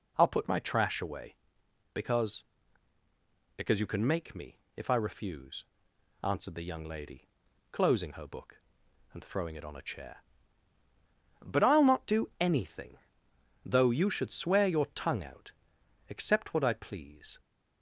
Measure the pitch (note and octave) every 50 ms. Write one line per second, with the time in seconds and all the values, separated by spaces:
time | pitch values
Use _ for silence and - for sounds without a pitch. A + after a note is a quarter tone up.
0 | _ _ _ - E3 D#3+ - - - - F#2 F2+ - - - A#2 G#2+ F#2 - -
1 | F#2 D#2+ D2 C2+ A#1+ - - _ _ _ _ _ _ _ _ _ _ _ _ -
2 | - - A#2+ A#2+ A2+ G#2 - - - _ _ _ _ _ _ _ _ _ _ _
3 | _ _ _ _ _ _ _ _ _ _ _ - G2+ - A2 G2 G#2+ - - G2+
4 | A2 C3 D#3+ E3+ - - - F2+ D2 - - _ _ _ _ - A2 - B2+ A#2+
5 | G#2+ G#2 - - A2 F#2+ E2 C#2 C2 C2+ - - - _ _ _ _ _ _ _
6 | _ _ _ _ - F#2+ G2 F2 - - D#2+ E2+ E2+ E2+ E2 D#2+ D#2+ D#2+ D#2+ D#2
7 | D2+ C#2+ C2+ - _ _ _ _ _ _ _ _ _ _ - - F#3+ E3 C3 G2
8 | F2+ D2+ - D#2+ D2+ D2 - D2 - - - _ _ _ _ _ _ _ _ _
9 | _ _ - E2+ - - - G2 F2 E2 D#2+ D#2 D2+ D2+ D2 C#2+ - - - -
10 | C2+ A#1+ - - _ _ _ _ _ _ _ _ _ _ _ _ _ _ _ _
11 | _ _ _ _ _ _ _ _ - F#2 F#2 C#3+ G3 B3 D4 D#4 D4 C4 C4 -
12 | _ - G#3+ A3 A3+ - _ _ F3 F3+ E3+ B2+ F#2 - - - C#2+ - - -
13 | _ _ _ _ _ _ _ _ _ _ _ _ _ - - B2+ C3 B2 A#2 C#3
14 | F#3 G#3 - - C#3+ A#2 - - - E3+ F#3 G3+ G3+ F#3+ D#3+ D#3 C#3+ - _ -
15 | - E3+ C#3 G2+ D#2 C#2 C2 - _ - _ _ _ _ _ _ _ _ _ _
16 | _ - - - - - G#3+ G#3+ - - - D#3 C#3 B2 A2 - - - G#2+ F2
17 | C#2 C#2 D2 D2 - - - - _ _ _ _ _ _ _ _